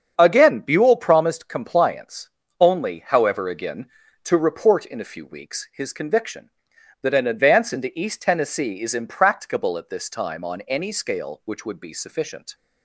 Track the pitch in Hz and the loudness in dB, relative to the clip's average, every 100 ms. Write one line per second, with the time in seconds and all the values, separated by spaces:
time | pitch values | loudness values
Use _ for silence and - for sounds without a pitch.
0 | _ - 175 214 302 117 - 160 254 240 | _ 4 4 8 6 4 -2 2 4 4
1 | - 160 165 160 - 143 117 170 151 80 | 4 4 4 -4 -10 -12 -2 2 2 -2
2 | - - - _ _ _ 175 185 110 82 | -16 -18 -20 _ _ _ 4 4 -4 -8
3 | - 131 110 98 92 85 90 73 - _ | 0 2 4 0 -6 -6 -8 -10 -14 _
4 | _ _ - 175 156 - 226 180 - 123 | _ _ 0 2 2 2 2 2 -2 -12
5 | 98 85 71 76 73 - - - 135 - | -12 -14 -16 -16 -12 -14 -14 -10 -10 -8
6 | 151 220 220 - _ _ _ _ _ _ | -2 -2 -2 -16 _ _ _ _ _ _
7 | 135 135 123 113 135 175 - 131 127 - | 0 0 0 2 4 4 2 -6 -8 -6
8 | 208 - - 170 143 - 131 95 113 120 | -8 -4 -2 -2 -4 -4 -6 -6 -6 -6
9 | 117 - 190 214 - 120 98 85 - 90 | -8 2 2 2 -8 -4 -4 -6 -8 -12
10 | - - 92 82 87 90 - 139 190 214 | -10 -8 -8 -6 -8 -10 -6 -6 -6 -8
11 | - 95 71 76 - 104 110 90 85 78 | -6 -6 -8 -12 -10 -10 -10 -10 -12 -14
12 | - - 151 - - - _ _ | -10 -8 -8 -10 -18 -20 _ _